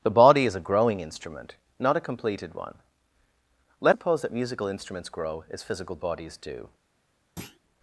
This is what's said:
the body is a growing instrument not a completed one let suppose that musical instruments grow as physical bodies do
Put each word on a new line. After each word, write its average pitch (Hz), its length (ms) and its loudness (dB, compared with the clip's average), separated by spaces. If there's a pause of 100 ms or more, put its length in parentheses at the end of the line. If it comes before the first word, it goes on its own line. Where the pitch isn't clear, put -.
the 113 80 2
body 131 360 8
is 95 80 -2
a 95 40 -4
growing 101 400 2
instrument 78 540 -12 (240)
not 135 180 0
a 170 60 -2
completed 104 540 -6
one - 180 -10 (1080)
let 156 140 6
suppose 170 320 2
that - 120 -6
musical 120 340 -4
instruments 98 420 -8
grow 80 420 -8
as - 120 -12
physical 92 320 -8
bodies 82 420 -8
do 62 320 -12 (1160)